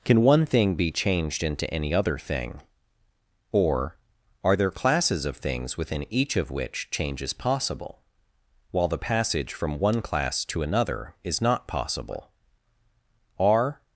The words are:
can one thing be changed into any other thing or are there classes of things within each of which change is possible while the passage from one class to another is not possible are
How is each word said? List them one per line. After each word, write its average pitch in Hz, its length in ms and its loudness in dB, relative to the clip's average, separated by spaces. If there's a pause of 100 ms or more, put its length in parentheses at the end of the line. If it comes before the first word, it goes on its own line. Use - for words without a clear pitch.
can 113 200 6
one 151 220 8
thing 104 300 2
be 82 160 2
changed 85 520 -2
into 76 280 -2
any 76 220 -2
other 87 240 0
thing 65 440 -6 (880)
or 71 460 0 (460)
are 95 120 6
there 95 160 2
classes 127 540 0
of 71 120 -4
things 64 400 -4
within 78 340 -6
each 131 240 -2
of 76 140 0
which 67 400 -6
change 71 320 -4
is 67 120 -4
possible - 680 -4 (720)
while 87 160 2
the 80 100 0
passage 110 560 -2
from 76 240 -2
one 107 240 2
class 71 440 -2
to 82 180 -4
another 73 500 -2 (100)
is 90 160 -4
not 117 280 0
possible - 640 -6 (1080)
are 113 420 2 (140)